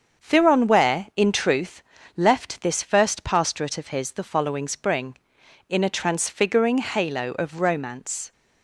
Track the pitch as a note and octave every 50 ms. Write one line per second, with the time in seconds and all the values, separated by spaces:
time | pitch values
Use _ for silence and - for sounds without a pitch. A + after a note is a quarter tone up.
0 | _ _ _ _ _ - D4 D#4+ E4+ E4 D4 B3+ A#3+ G#3 A3 F#3+ C#3+ B2 C3 E3+
1 | G3 - _ - G#3 G3+ G3 - - F#3 C#3 C3+ F3 - - - _ _ _ -
2 | - - _ - F3 G#3 B3+ C4 - - - - - F3 - - - _ - G3+
3 | G#3+ G#3 - - _ - G3 F3 D#3+ - - - D#3 D3 - - D3+ - D3+ C3+
4 | C3 - _ - F#3 - - D#3+ D3+ D3 C#3+ C#3+ C#3 C#3+ - _ - G3+ E3+ C3
5 | B2+ C3 C3 _ _ _ _ _ _ _ - _ _ _ F3+ F#3+ G3 F#3+ - -
6 | - F3 E3+ E3+ - - - - G#3 F#3 A#3 A#3 A3+ A#3 A#3+ C4 A3+ - - A3
7 | F3+ D#3+ C#3+ B2+ B2 B2 - - E3+ D3+ D#3 E3 F3+ F3+ E3+ D3+ C3+ A#2+ B2 C3
8 | - - - - - - _ _ _ _ _ _